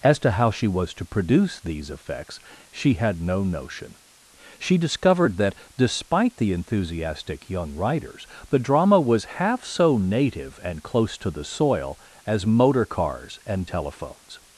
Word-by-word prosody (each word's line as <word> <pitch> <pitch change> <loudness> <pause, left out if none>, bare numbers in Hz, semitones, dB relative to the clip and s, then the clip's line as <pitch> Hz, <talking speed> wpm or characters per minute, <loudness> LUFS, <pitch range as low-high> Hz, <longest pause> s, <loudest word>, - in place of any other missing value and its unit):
As 150 -2 +6
to - - +3
how 115 -1 +3
she 110 +2 -1
was 90 -3 -2
to - - -9
produce 135 - +2
these 75 -3 -8
effects 75 - -11 0.3
she 135 -3 +2
had 105 -7 -1
no 90 +3 -1
notion. 90 -4 -7 0.6
She 185 - +3
discovered 170 - +3
that, 100 -2 +1 0.2
despite 220 - +1
the 105 -6 +1
enthusiastic 85 -4 -5
young 85 -6 -6
writers, - - -4 0.2
the 140 - +4
drama 155 - +6
was 115 - +2
half 225 +8 -1
so 165 -7 +3
native 100 - -1
and 85 -3 -8
close 115 -4 -1
to 95 - -4
the 75 -2 -10
soil - - -1 0.3
as 105 -2 -1
motor 120 +2 +5
cars - - -5
and 95 -2 -4
telephones. 85 -5 -9
110 Hz, 150 wpm, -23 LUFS, 90-140 Hz, 0.6 s, As